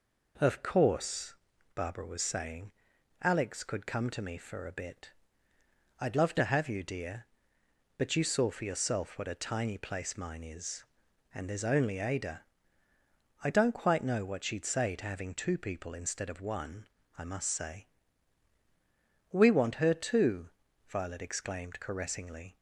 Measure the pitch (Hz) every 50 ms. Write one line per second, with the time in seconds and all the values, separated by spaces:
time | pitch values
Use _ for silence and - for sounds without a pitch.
0 | _ _ _ _ _ _ _ - 151 131 - - - - - 190 160 113 85 -
1 | - - - - - - - _ _ _ _ _ _ _ _ - 90 85 87 90
2 | 85 87 87 87 - - - 95 82 80 80 85 98 104 _ _ _ _ _ _
3 | _ _ _ _ - 180 180 165 127 104 - - - - - 101 - - - 117
4 | 120 123 - - 104 90 85 85 - - - 98 87 87 87 - 90 87 - _
5 | - - - - _ _ _ _ _ _ _ _ _ _ _ _ _ _ _ -
6 | 139 127 107 139 165 160 - - 127 98 131 147 151 143 107 98 90 - 95 90
7 | 85 87 98 117 - _ _ _ _ _ _ _ _ _ _ _ _ _ _ -
8 | 131 - - 160 160 - - - 127 104 - - 113 101 90 - - - 123 98
9 | 85 - - - 101 92 87 _ - - 117 110 117 113 101 92 - - 101 92
10 | 85 - - - 90 82 80 80 82 80 78 85 85 - - - - _ _ _
11 | _ _ _ _ _ _ - 104 92 90 104 98 104 113 131 151 135 107 98 92
12 | 98 117 139 131 - 87 80 - - _ _ _ _ _ _ _ _ _ _ _
13 | _ _ _ _ _ _ _ _ - 147 170 208 220 240 233 - - 180 170 156
14 | - 127 123 113 98 92 98 90 - - 117 98 - - - 135 127 101 90 -
15 | - 104 98 90 95 92 87 - - 180 180 - - 107 90 - - 85 82 85
16 | 87 - - - 98 - 85 85 98 104 110 92 76 78 87 104 104 _ _ _
17 | _ _ _ - 85 87 95 95 - - - - 85 80 80 98 - _ _ _
18 | _ _ _ _ _ _ _ _ _ _ _ _ _ _ _ _ _ _ _ _
19 | _ _ _ _ _ _ - 185 214 240 214 147 120 117 - - 156 160 165 165
20 | - - - 233 190 123 98 87 85 - _ _ _ _ _ _ _ - - 101
21 | 92 87 87 87 92 - - - - - 95 92 90 90 - - - - 101 92
22 | 90 - - - 90 87 82 82 87 92 - _